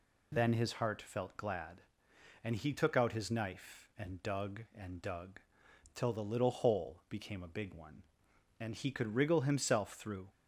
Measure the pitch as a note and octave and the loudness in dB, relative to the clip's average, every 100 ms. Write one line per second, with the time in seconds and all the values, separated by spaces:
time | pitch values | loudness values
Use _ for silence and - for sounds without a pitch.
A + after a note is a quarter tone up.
0 | _ _ _ A#2 A#2 A#2 A#2 - A2+ G#2 | _ _ _ 2 4 4 2 0 -2 -2
1 | - G#2+ F#2 - G#2 F2+ D#2+ F2+ - _ | -6 -6 -6 -6 -4 -4 -6 -12 -20 _
2 | _ - - - A#2 A2+ D3 C3 D3+ C3+ | _ -20 -20 -8 -2 0 -2 2 4 6
3 | A#2+ A2 F#2+ A2+ G2+ F2 - - - - | 4 2 0 0 0 -4 -14 -18 -20 -10
4 | F2+ F#2 G#2+ G2 G2+ G2+ A2+ G#2+ F#2+ F2+ | -8 -6 -4 -2 -4 -8 -14 -12 -10 -6
5 | G2+ E2+ F#2 G2 _ _ - - - - | -6 -6 -8 -16 _ _ -20 -20 -18 -2
6 | B2 A2 G#2 A#2 B2 - B2 G2+ D#2+ E2 | 0 0 -2 4 2 6 4 4 0 -12
7 | _ G#2 - G2 F2 G#2 G2+ D#2+ D#2 D2 | _ -10 -6 -8 -6 -6 -6 -10 -16 -18
8 | - _ _ _ _ _ A2+ A2 C#3 - | -20 _ _ _ _ _ -8 -2 -4 0
9 | A2 A2 D3 E3 C3 C#3+ - A2+ G2 - | 0 2 4 4 4 2 4 2 2 -8
10 | A2 G2 F#2+ _ | -8 -8 -8 _